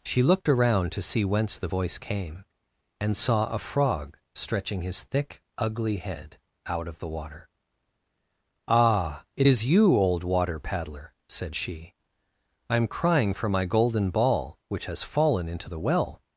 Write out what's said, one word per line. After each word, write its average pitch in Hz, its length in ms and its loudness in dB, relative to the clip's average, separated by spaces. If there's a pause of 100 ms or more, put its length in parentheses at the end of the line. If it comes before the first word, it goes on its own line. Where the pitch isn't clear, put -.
She - 200 0
looked 165 260 2
around 120 420 4
to 101 100 -4
see 110 220 0
whence 104 340 0
the 92 100 -6
voice 90 340 -2
came, 95 460 -6 (560)
and 107 160 0
saw 113 320 2
a 117 100 -4
frog 87 580 -2 (160)
stretching 98 500 -4
his 92 200 -4
thick - 400 -4 (160)
ugly 110 380 -2
head 76 420 -8 (280)
out 82 220 -4
of 80 120 -12
the 85 80 -6
water. 76 400 -8 (1200)
"Ah! 110 560 2 (120)
it 135 120 4
is 120 220 4
you, 175 300 6
old 90 260 2
water 87 360 0
paddler!" 76 540 -8 (160)
said 82 260 -4
she. 82 380 -8 (800)
"I 120 60 2
am 117 100 2
crying 135 480 2
for 107 160 -2
my 95 160 0
golden 110 420 2
ball, 87 480 0 (120)
which 95 180 -4
has 85 160 -6
fallen 127 440 0
into 85 220 -6
the 82 100 -8
well." 131 440 -2 (140)